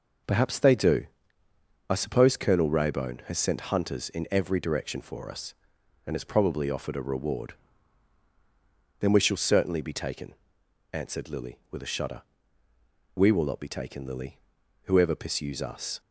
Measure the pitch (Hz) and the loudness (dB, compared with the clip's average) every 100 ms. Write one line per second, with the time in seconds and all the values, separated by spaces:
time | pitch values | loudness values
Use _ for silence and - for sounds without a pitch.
0 | _ _ - 104 127 - 139 123 92 67 | _ _ -2 2 2 4 4 6 4 4
1 | - _ _ _ _ _ _ _ _ 95 | -2 _ _ _ _ _ _ _ _ -2
2 | - 120 127 - - 90 78 78 76 69 | 2 6 6 6 2 4 4 2 0 -2
3 | 65 62 - 85 - 82 - 95 82 64 | -6 -8 -8 -4 -2 -4 -2 -2 -2 -6
4 | - 82 80 98 87 92 82 76 - 67 | -6 -8 -2 -2 0 -2 0 -2 -2 -10
5 | - 58 52 - - _ _ _ _ _ | -10 -10 -10 -12 -14 _ _ _ _ _
6 | - 78 - 110 95 73 71 67 - 71 | -6 -6 0 2 2 0 -2 -4 -6 -6
7 | 65 65 76 62 57 - _ _ _ _ | -4 -4 -2 -4 -8 -16 _ _ _ _
8 | _ _ _ _ _ _ _ _ _ _ | _ _ _ _ _ _ _ _ _ _
9 | 123 104 - 95 - 101 85 82 73 73 | 4 4 4 -2 4 2 4 -4 -6 -6
10 | 69 67 - - _ _ _ _ _ 80 | -8 -8 -14 -16 _ _ _ _ _ -8
11 | 73 80 71 71 62 - _ 69 64 - | -6 -8 -6 -8 -8 -14 _ -10 -8 -6
12 | 73 58 _ _ _ _ _ _ _ _ | -6 -8 _ _ _ _ _ _ _ _
13 | _ - 101 95 76 - 71 - 65 73 | _ 4 4 6 0 -4 -8 -8 -8 -10
14 | 67 64 65 - _ _ _ _ - 92 | -8 -8 -8 -12 _ _ _ _ 2 4
15 | 85 78 - - 73 69 65 - - - | 4 0 -4 -6 -6 -6 -8 -8 -12 -12
16 | _ | _